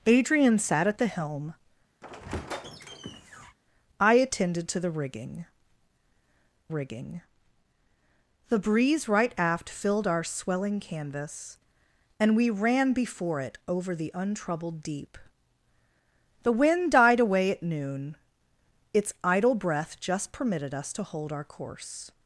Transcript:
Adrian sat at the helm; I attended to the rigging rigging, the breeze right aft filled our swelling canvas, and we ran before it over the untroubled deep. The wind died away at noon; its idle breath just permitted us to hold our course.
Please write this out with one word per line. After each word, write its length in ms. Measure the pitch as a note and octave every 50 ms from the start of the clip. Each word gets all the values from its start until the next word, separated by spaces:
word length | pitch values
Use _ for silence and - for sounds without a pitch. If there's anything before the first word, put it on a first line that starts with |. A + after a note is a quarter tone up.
| _
Adrian 500 | A3 A#3 B3+ B3 - D#4 D4+ C#4 A#3+ A3
sat 300 | G#3 - - D#3+ D3 E3+
at 100 | G#3 G#3
the 80 | - B3
helm; 480 | G3+ - F3 D#3+ D3 D3+ C#3+ D3 D#3 - _ _ _ _ _ _ _ _ _ - - - - - - - - - - - - - - - - - - - - - - - - - - - - - - _ _ _ _ _ _ _ _ _ _
I 140 | G3 G#3+ A#3
attended 540 | B3 C4 B3+ - - F#3+ F3 E3+ E3+ E3+ -
to 120 | - F3+
the 100 | E3+ F3
rigging 540 | D#3+ D#3 C#3+ C3 - A2 B2 C3+ C#3 E3 E3+ _ _ _ _ _ _ _ _ _ _ _ _ _ _ _ _ _ _ _ _ _ _ _ _
rigging, 540 | _ D#3+ D3+ C#3 C3 A2+ A2+ C3+ - E3+ E3+ _ _ _ _ _ _ _ _ _ _ _ _ _ _ _ _ _ _ _ _ _ _ _ _ _ _
the 100 | A#3 G#3+
breeze 500 | F3 G#3+ G#3+ A3+ B3 C4+ D#4 D#4 - A3+
right 240 | G#3 G3+ F3+ D#3+ -
aft 320 | - F3 E3 E3+ E3+ -
filled 400 | - - - - G3+ G3+ G#3+ G#3
our 160 | F#3+ E3+ E3 E3
swelling 560 | - - - - - F3+ F#3 G3 G#3 G#3 G3+
canvas, 760 | - - E3+ D#3 D3 C#3+ C#3 C#3+ D3 D3 - - - - - _ _ _ _ _ _ _ _ _ _ _ _ _
and 180 | G#3+ A3 A3
we 140 | A3 A#3+ A#3
ran 420 | G#3+ G3 G#3+ A#3 B3+ C4+ C4+ C4+ B3
before 480 | C4 A#3+ - - - F#3 E3+ D#3+ C#3
it 160 | C3 A2+ - - _
over 280 | - F3+ F#3 F3+ F#3+ F3
the 160 | D#3+ D#3+ - -
untroubled 680 | F3+ F#3+ G3+ G#3 - - - F3 D#3+ E3+ E3+ E3 D#3+ D3+
deep. 340 | D#3+ D3+ C#3+ C#3+ _ - - - - _ _ _ _ _ _ _ _ _ _ _ _ _ _ _ _ _ _ _ _ _ _ _
The 100 | A#3+ A#3
wind 380 | A3 C#4+ D#4 E4+ F4+ F4+ D#4+
died 280 | C#4 C4 A#3 A#3+ A#3+ A#3+
away 300 | A#3+ G#3 F#3+ F#3+ F#3 F#3+
at 140 | F#3+ - -
noon; 520 | E3+ D#3+ D3 C#3 C#3 C#3 C#3 C#3 D3 D#3 _ _ _ _ _ _ _ _ _ _ _ _ _ _ _ -
its 220 | G#3 G3+ - - _ -
idle 320 | F3+ F3+ G3 G#3+ B3 C4+
breath 440 | G3+ F#3+ F3+ D#3 D3 D#3 - - -
just 320 | - - F3+ G3 - -
permitted 440 | - - D4 A#3 F#3+ D3+ C#3+ C#3 C#3+
us 180 | C3+ C#3 - -
to 100 | - G3
hold 300 | - - D#3 D3+ D3+ D#3
our 120 | D3 D3+
course. 680 | _ - - C#3+ A#2 - - - - - - - - _ _ _